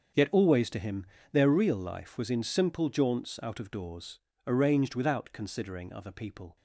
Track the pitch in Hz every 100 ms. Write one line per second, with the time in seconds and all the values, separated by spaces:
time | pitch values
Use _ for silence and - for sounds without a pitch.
0 | _ - 143 196 190 131 117 107 104 98
1 | 95 _ _ 147 139 156 214 104 90 90
2 | 82 - 113 120 113 - 185 165 156 -
3 | 131 123 - - 117 - 101 107 87 85
4 | - - _ _ - 123 143 143 135 123
5 | 131 131 - - 104 - 101 92 90 104
6 | 101 92 107 - 90 _